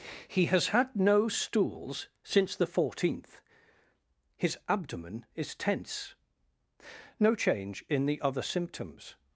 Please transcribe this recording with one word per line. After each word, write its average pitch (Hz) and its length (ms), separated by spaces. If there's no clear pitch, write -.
He 175 200
has 175 220
had 254 260
no 202 320
stools 139 800
since - 320
the 180 100
fourteenth. 143 800
His - 220
Abdomen 110 680
is - 180
tense. - 640
No 220 160
change 101 520
in 139 200
the 147 120
other 135 220
symptoms. - 760